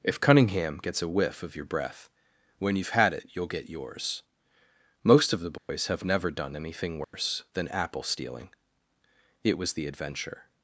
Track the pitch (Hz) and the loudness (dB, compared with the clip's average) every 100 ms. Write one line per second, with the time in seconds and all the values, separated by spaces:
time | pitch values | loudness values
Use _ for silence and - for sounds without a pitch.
0 | - - - 143 113 95 80 73 90 - | -2 2 8 8 8 2 -2 -4 -6 -4
1 | 82 92 82 - 85 78 73 80 67 - | -2 0 0 -2 -12 -10 -6 -4 -4 -10
2 | - _ _ _ _ _ 98 98 92 117 | -20 _ _ _ _ _ 0 0 0 2
3 | 104 78 - 90 87 82 60 80 64 - | 2 2 -8 -8 -6 -6 -8 -10 -10 -8
4 | - - _ _ _ _ _ _ _ _ | -8 -8 _ _ _ _ _ _ _ _
5 | 113 135 - 95 85 73 - 71 - 87 | 8 8 8 -2 -4 -8 -8 -6 -2 -2
6 | 92 95 85 71 71 73 80 78 87 78 | 0 0 0 -4 -6 -6 -10 -6 -6 -6
7 | 71 - - - - - 80 95 85 - | -10 -6 -6 -6 -6 -6 -4 -4 -4 -6
8 | - - 62 62 - _ _ _ _ _ | -6 -6 -6 -10 -14 _ _ _ _ _
9 | _ _ _ _ 113 82 90 - 71 69 | _ _ _ _ 0 0 -2 -4 -6 -6
10 | 73 71 - - - _ | -8 -8 -10 -12 -18 _